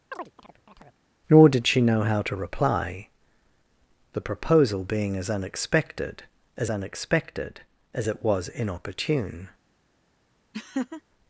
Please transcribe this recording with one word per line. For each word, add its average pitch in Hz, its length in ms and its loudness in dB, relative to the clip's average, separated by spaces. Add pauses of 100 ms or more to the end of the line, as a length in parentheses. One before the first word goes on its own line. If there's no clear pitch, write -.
(1300)
Nor 156 220 10
did 131 180 2
she - 140 2
know 113 220 4
how 107 180 0
to - 140 -6
reply, 95 720 -4 (1040)
the 101 80 -6
proposal 107 640 0
being 101 320 -4
as 92 140 -6
unexpected - 920 -4 (340)
as 110 140 -4
unexpected - 880 -6 (340)
as 110 140 -4
it 107 160 -6
was 95 260 0
inopportune. 95 1000 -6 (1800)